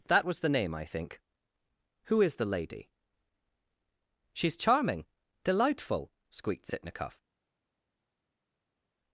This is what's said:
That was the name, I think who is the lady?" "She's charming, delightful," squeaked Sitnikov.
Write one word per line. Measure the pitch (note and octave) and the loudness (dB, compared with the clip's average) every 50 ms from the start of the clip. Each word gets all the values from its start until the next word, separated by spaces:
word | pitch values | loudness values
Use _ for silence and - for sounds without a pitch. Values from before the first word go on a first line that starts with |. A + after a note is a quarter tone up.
| _ | _
That | - E3+ D#3 C#3+ | 4 2 4 4
was | F3+ E3 - | 2 -4 0
the | - D3+ | 0 2
name, | C#3+ B2+ G2+ E2+ D#2+ | 2 2 2 0 -2
I | D#2 D#2 | -6 -6
think | - - E2 E2 E2+ - - _ _ _ _ _ _ _ _ _ _ _ _ _ _ _ _ _ | -6 -6 -6 -6 -6 -12 -20 _ _ _ _ _ _ _ _ _ _ _ _ _ _ _ _ _
who | - G#3+ A3 | 0 4 4
is | G3+ E3 - | 4 4 2
the | - A2+ | -2 -2
lady?" | G2+ G2 F2 E2 - - - - _ _ _ _ _ _ _ _ _ _ _ _ _ _ _ _ _ _ _ _ _ _ _ _ _ _ _ _ _ | -2 -2 -2 -4 -6 -10 -14 -16 _ _ _ _ _ _ _ _ _ _ _ _ _ _ _ _ _ _ _ _ _ _ _ _ _ _ _ _ _
"She's | _ - - E3 - | _ -2 -2 -2 -2
charming, | - - G#3+ B3 D4 C#4 E3 G2 D#2+ D2 _ _ _ _ _ _ _ _ | 0 4 4 4 4 4 0 -2 -4 -8 _ _ _ _ _ _ _ _
delightful," | F#3+ F#3 G3 A#3 C#4+ D4 - - - G2+ D#2+ C#2 - _ _ _ _ | 0 2 4 2 2 2 -2 -2 -2 -2 -2 -2 -8 _ _ _ _
squeaked | - - - A2 F#2 - - | -8 -4 -4 -4 -4 -4 -4
Sitnikov. | - - - - E2 - - D2 B1 - _ _ _ _ _ _ _ _ _ _ _ _ _ _ _ _ _ _ _ _ _ _ _ _ _ _ _ _ _ _ _ _ _ _ _ _ _ _ _ | -6 -6 -6 -8 -12 -8 -8 -10 -10 -10 _ _ _ _ _ _ _ _ _ _ _ _ _ _ _ _ _ _ _ _ _ _ _ _ _ _ _ _ _ _ _ _ _ _ _ _ _ _ _